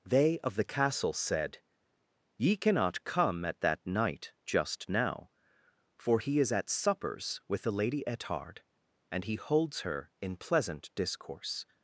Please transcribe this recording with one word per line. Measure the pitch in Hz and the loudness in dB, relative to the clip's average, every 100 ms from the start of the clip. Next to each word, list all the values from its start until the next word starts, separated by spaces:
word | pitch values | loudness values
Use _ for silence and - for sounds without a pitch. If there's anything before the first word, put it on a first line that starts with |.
They | 98 127 156 165 | 4 4 4 2
of | 123 | -2
the | 101 | -2
castle | 104 139 139 - 85 | -2 2 2 2 -2
said," | - - 82 73 - _ _ _ _ _ _ _ - | -2 0 0 0 -6 _ _ _ _ _ _ _ 0
Ye | 131 208 | 2 4
cannot | 214 175 92 - | 2 4 2 0
come | - 175 147 87 | -4 0 2 2
at | 85 - | -2 0
that | 82 80 | 0 0
knight | - 95 110 71 - _ | 0 0 0 -2 -12 _
just | - 90 76 - - | 0 0 0 -6 -2
now, | 98 120 - - _ _ _ _ _ _ _ | 0 0 -4 -12 _ _ _ _ _ _ _
for | - 113 | 2 2
he | 139 147 | 2 2
is | 123 | 2
at | 107 - | 2 0
suppers | - 208 196 73 50 - - _ | 0 0 0 -4 -6 -8 -8 _
with | 98 | -2
the | 117 | 0
Lady | 101 110 143 - | 0 0 0 -4
Ettard, | 117 - 78 69 - _ _ _ _ _ | -6 -4 -6 -6 -18 _ _ _ _ _
and | 92 92 | -4 -4
he | 107 | -6
holds | - 151 160 - | 2 2 2 -4
her | 90 71 71 _ | -6 -6 -8 _
in | 95 92 | -8 -8
pleasant | - 165 101 76 - - | 0 0 0 -6 -8 -4
discourse." | 90 - - 69 - - - _ | -4 -4 -10 -12 -8 -10 -12 _